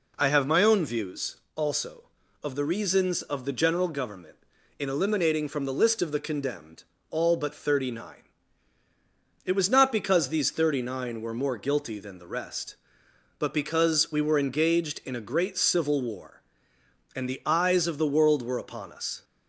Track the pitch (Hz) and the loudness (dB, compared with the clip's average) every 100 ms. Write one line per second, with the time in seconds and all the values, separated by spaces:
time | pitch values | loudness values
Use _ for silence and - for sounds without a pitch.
0 | _ - 139 147 135 160 214 214 143 117 | _ -2 2 2 4 4 4 4 2 -2
1 | 95 101 - - _ - 151 135 85 80 | -4 -6 -10 -10 _ -4 -2 -2 -6 -12
2 | _ _ _ _ 143 131 143 202 202 190 | _ _ _ _ -6 -2 0 0 2 2
3 | 185 175 - 139 127 127 165 170 180 139 | 2 -2 -4 -4 -4 2 2 2 -2 -2
4 | 120 95 80 - _ _ _ _ 139 139 | -6 -8 -16 -20 _ _ _ _ -4 0
5 | 202 208 165 156 151 147 139 135 220 - | 0 2 2 2 -2 -2 -2 2 2 2
6 | 165 147 147 151 135 92 78 82 _ _ | -2 -2 -2 -4 -4 -6 -14 -20 _ _
7 | _ 156 170 165 143 - - 143 127 113 | _ 0 2 2 0 -4 0 2 0 -6
8 | 87 - _ _ _ _ _ _ _ _ | -12 -18 _ _ _ _ _ _ _ _
9 | _ _ _ _ - 196 175 262 262 226 | _ _ _ _ -2 0 4 4 4 2
10 | - 185 135 156 135 - 160 139 123 131 | 2 2 2 0 0 2 2 2 -2 -4
11 | 123 117 113 113 135 113 131 143 143 107 | -4 -4 -6 -2 -2 -2 0 0 -2 -8
12 | 101 92 87 120 101 - - - _ _ | -8 -14 -8 -8 -8 -10 -10 -16 _ _
13 | _ _ _ _ 147 156 143 160 165 156 | _ _ _ _ -2 -2 0 2 2 2
14 | - 151 151 151 139 139 165 170 160 - | 0 0 2 2 2 0 2 2 -2 -10
15 | - 123 104 147 190 - - 175 147 143 | -8 -8 -2 -2 -2 -2 0 2 2 0
16 | 123 101 78 - _ _ _ _ _ _ | 0 -6 -12 -20 _ _ _ _ _ _
17 | _ 135 127 135 147 165 180 180 165 147 | _ -6 -4 -4 0 2 4 2 0 0
18 | 156 147 151 147 120 123 101 117 95 76 | 2 4 4 4 0 -4 -4 -10 -10 -10
19 | - - _ _ | -10 -10 _ _